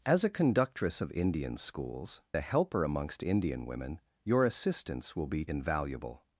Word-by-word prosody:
As 175 +3 +5
a 220 - +4
conductress 130 - +3
of - - -3
Indian 80 -9 0
schools, 65 +1 -7
a - - +2
helper - - +2
amongst 75 -1 -2
Indian 85 -11 +1
women, 65 +5 -7 0.2
your 125 +4 +6
assistance 125 - -1
will - - -2
be 75 0 -2
invaluable." 70 -5 -3
75 Hz, 150 wpm, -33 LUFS, -, 0.2 s, your